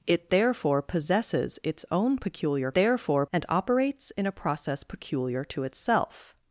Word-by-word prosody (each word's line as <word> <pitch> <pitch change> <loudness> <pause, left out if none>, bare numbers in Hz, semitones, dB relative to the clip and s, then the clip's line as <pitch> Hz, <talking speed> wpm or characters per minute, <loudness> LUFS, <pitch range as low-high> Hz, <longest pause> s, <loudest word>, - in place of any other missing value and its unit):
It 170 0 +2
therefore 185 - +3
possesses 180 +8 0
its 155 0 -3
own 235 +11 +2
peculiar 145 - -2
therefore 185 - +3
and 175 -4 0
operates 255 +10 +1
in 200 0 -2
a 195 - -1
process 145 -3 -3
peculiar 130 -2 -4
to 140 -2 -5
itself. 130 0 -1
170 Hz, 140 wpm, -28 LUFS, 140-205 Hz, -, therefore